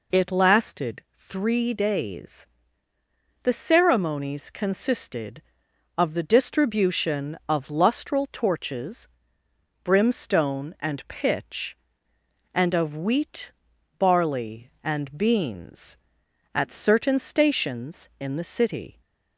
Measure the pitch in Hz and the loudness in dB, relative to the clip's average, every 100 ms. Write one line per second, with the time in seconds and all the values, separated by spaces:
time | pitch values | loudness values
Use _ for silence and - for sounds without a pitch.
0 | _ 185 185 185 185 214 - - 127 - | _ 0 2 2 6 4 2 -6 -8 -8
1 | _ _ - 190 214 240 240 208 208 196 | _ _ -12 -4 -2 0 -2 -2 0 0
2 | 110 85 - - - _ _ _ _ _ | -4 -8 -12 -16 -18 _ _ _ _ _
3 | _ _ _ _ - 233 - 320 359 233 | _ _ _ _ -2 -2 4 4 6 4
4 | 170 147 143 147 - - 196 190 - 247 | 0 -2 -4 -8 -10 -6 -4 -2 -2 -2
5 | - 120 107 120 _ _ _ _ _ - | -4 -8 -8 -12 _ _ _ _ _ 0
6 | 170 165 160 240 - - 285 214 185 - | 0 0 4 4 4 0 0 2 0 0
7 | - 143 143 156 - 156 139 151 185 - | -2 -2 -4 -8 -2 -2 -2 4 4 4
8 | - 277 277 - 214 165 - 127 139 240 | -2 -2 -2 -2 -2 -2 -4 -8 -8 -10
9 | - _ _ _ _ _ _ _ - 190 | -16 _ _ _ _ _ _ _ 4 4
10 | 226 - - 185 143 139 143 - 156 143 | 4 0 0 2 2 -2 -8 -6 -4 -4
11 | - - 262 110 - - - - _ _ | -8 -2 0 0 -4 -10 -10 -14 _ _
12 | _ _ _ _ _ - 180 170 156 151 | _ _ _ _ _ 0 2 2 -2 -4
13 | 185 262 302 - - _ _ _ _ _ | 0 0 -2 -8 -12 _ _ _ _ _
14 | 190 180 165 135 110 113 120 _ 151 147 | 4 4 2 -2 -6 -10 -18 _ -4 -4
15 | 139 147 220 233 143 92 82 - - - | -4 0 2 2 0 -6 -12 -12 -12 -12
16 | _ _ _ _ _ - 139 - - 220 | _ _ _ _ _ -4 -2 -2 2 4
17 | - 269 - - 302 - 147 123 131 - | 4 -2 0 2 2 2 -2 -4 -8 -10
18 | - _ 139 143 170 - 233 131 - - | -14 _ -6 -4 -2 0 0 -2 -10 -18
19 | _ _ _ | _ _ _